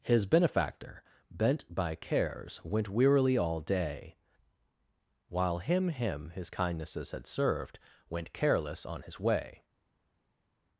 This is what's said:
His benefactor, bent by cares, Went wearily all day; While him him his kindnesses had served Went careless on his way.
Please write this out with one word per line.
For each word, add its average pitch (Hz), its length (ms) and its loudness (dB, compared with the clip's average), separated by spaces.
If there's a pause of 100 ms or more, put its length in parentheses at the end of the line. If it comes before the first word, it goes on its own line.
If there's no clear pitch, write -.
His 117 240 4
benefactor, 95 760 2 (260)
bent 110 440 2
by 82 200 0
cares, - 720 -4
Went 107 240 0
wearily 131 480 4
all 82 240 0
day; 82 540 -2 (1120)
While 87 300 0
him 180 300 0
him 87 420 -2
his 87 180 -8
kindnesses 80 640 -4
had - 160 -8
served 82 520 -2 (300)
Went 85 220 -4
careless 85 540 0
on 76 180 -6
his - 180 -14
way. 90 440 -2 (1160)